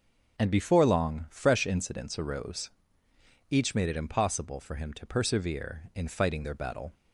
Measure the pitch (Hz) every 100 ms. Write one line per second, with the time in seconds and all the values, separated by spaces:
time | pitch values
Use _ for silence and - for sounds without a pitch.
0 | _ _ _ - 104 98 - 175 143 87
1 | 80 78 82 - 139 127 - 92 - -
2 | - - 73 69 60 - - _ _ _
3 | _ _ _ _ _ 139 127 113 85 80
4 | 78 - 101 - 76 69 - 73 78 -
5 | - 127 117 110 87 71 - 78 - -
6 | 80 - 95 78 71 69 65 - 73 _
7 | _